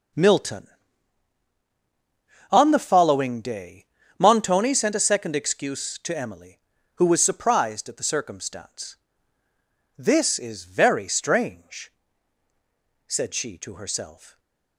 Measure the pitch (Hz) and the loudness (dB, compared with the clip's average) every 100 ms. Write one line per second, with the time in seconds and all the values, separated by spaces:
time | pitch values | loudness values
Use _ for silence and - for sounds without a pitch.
0 | _ 147 190 175 - 101 - _ _ _ | _ 2 4 4 0 -12 -16 _ _ _
1 | _ _ _ _ _ _ _ _ _ _ | _ _ _ _ _ _ _ _ _ _
2 | _ _ _ _ _ 202 294 302 - 185 | _ _ _ _ _ 4 6 4 4 4
3 | 165 139 131 120 117 107 87 90 _ _ | 6 2 0 -6 -8 -10 -12 -20 _ _
4 | _ _ 185 226 208 185 240 277 214 208 | _ _ 6 6 2 0 2 -2 -2 -2
5 | - 202 180 151 - - 139 135 - - | 0 0 -2 -6 -6 -6 -8 -8 -10 -10
6 | - 160 120 87 90 _ _ _ _ _ | -10 -8 -10 -12 -20 _ _ _ _ _
7 | 180 170 - 180 233 226 117 107 - - | 2 4 2 0 0 0 -2 -6 -14 -8
8 | - 151 - 95 - 92 - - - - | -6 -6 -6 -12 -12 -14 -20 -18 -18 -18
9 | _ _ _ _ _ _ _ _ _ - | _ _ _ _ _ _ _ _ _ -4
10 | 135 311 - - 120 104 90 101 226 151 | 0 2 0 -6 -8 -14 -10 2 2 2
11 | 98 - 143 196 233 87 _ - - _ | -4 -6 0 -2 -2 -10 _ -20 -20 _
12 | _ _ _ _ _ _ _ _ _ _ | _ _ _ _ _ _ _ _ _ _
13 | _ - 123 - 123 90 - 98 98 - | _ -6 -6 -8 -10 -14 -18 -14 -8 -8
14 | 87 78 - _ _ _ _ | -8 -18 -20 _ _ _ _